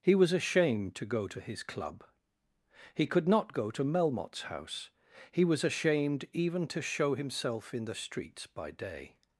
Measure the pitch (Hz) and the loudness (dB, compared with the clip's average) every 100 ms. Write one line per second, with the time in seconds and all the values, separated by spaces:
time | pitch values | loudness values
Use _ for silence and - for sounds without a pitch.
0 | - 190 175 175 - 185 165 110 95 - | 6 8 6 4 2 4 4 2 -2 -8
1 | 104 117 95 - - 104 - - 76 - | -4 -2 -2 -8 -10 -10 -8 -8 -8 -10
2 | - _ _ _ _ _ _ - - - | -20 _ _ _ _ _ _ -20 -10 -4
3 | 151 180 165 214 - - 107 - 139 175 | 2 2 4 4 2 -4 -4 -2 0 2
4 | 165 113 - - - 76 78 - - _ | 2 0 -6 -10 -8 -10 -10 -12 -14 _
5 | _ - - - 175 156 165 - 165 151 | _ -20 -6 2 2 4 0 2 2 2
6 | 147 143 - - 170 180 160 170 135 - | 2 -2 -4 -2 -2 -2 -4 -4 -6 0
7 | 147 135 143 - 135 113 - 123 110 107 | 0 0 -4 -4 -4 -4 -6 -6 -6 -8
8 | - - 78 - - - 76 - 101 76 | -8 -8 -10 -14 -14 -10 -10 -8 -10 -10
9 | 67 _ _ | -14 _ _